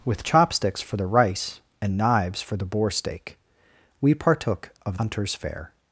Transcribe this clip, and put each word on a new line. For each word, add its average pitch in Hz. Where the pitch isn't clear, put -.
With 113
chopsticks 160
for -
the 98
rice 101
and 98
knives 104
for -
the 98
boar 107
steak, -
we 147
partook 151
of 95
hunter's 107
fare. -